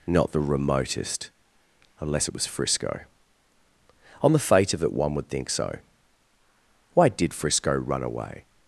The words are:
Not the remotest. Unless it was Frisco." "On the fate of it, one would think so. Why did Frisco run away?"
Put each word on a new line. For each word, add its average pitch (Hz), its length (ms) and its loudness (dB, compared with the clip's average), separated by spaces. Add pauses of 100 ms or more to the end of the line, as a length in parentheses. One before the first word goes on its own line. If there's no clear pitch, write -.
Not 85 240 4
the 78 80 0
remotest. 69 920 -2 (680)
Unless 76 280 -2
it - 80 -8
was - 120 -6
Frisco." - 560 -4 (1200)
"On 139 100 6
the 156 80 4
fate 98 340 4
of 80 100 -2
it, 58 80 0
one 73 240 0
would 69 140 -6
think 65 220 -6
so. 50 280 -4 (1160)
Why 170 140 8
did 87 260 0
Frisco - 380 0
run 65 300 -2
away?" 57 420 -8 (220)